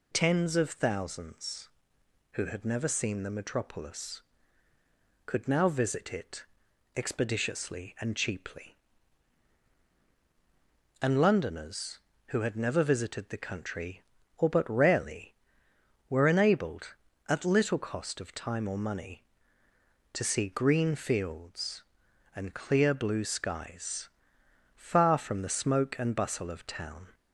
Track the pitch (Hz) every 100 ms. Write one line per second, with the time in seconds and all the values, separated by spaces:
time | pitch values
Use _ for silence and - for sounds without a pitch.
0 | _ - 165 175 170 165 156 - 127 101
1 | 90 - 82 80 - - - _ _ _
2 | _ _ _ - 95 104 113 120 165 -
3 | 113 104 98 104 98 127 - - 76 -
4 | - - _ _ _ _ _ _ _ _
5 | _ _ - 120 - 143 180 139 113 -
6 | - - - - - _ _ _ _ -
7 | - - 120 113 - - - 90 95 -
8 | 113 110 - 92 - - - _ _ _
9 | _ _ _ _ _ _ _ _ _ _
10 | _ _ _ _ _ _ _ _ _ _
11 | 135 135 170 208 127 80 78 98 - -
12 | _ _ _ 117 110 107 117 151 147 127
13 | 113 - 101 104 - 92 - - 85 92
14 | _ _ _ - 160 165 - 113 151 147
15 | 76 76 - _ _ _ _ _ _ _
16 | _ 131 147 180 208 190 82 82 - -
17 | _ _ - 156 180 202 208 160 - 92
18 | - - 92 - - 117 104 98 107 98
19 | 95 90 _ _ _ _ _ _ _ _
20 | _ - 117 - 101 - 131 156 160 151
21 | - 117 92 80 85 - - - _ _
22 | _ _ _ - 95 - - 139 147 139
23 | 110 107 104 - - 82 78 87 - -
24 | - _ _ _ _ _ _ _ - 175
25 | 170 156 - 101 95 - 139 135 135 -
26 | 120 110 98 - 87 85 - - 78 80
27 | 92 _ _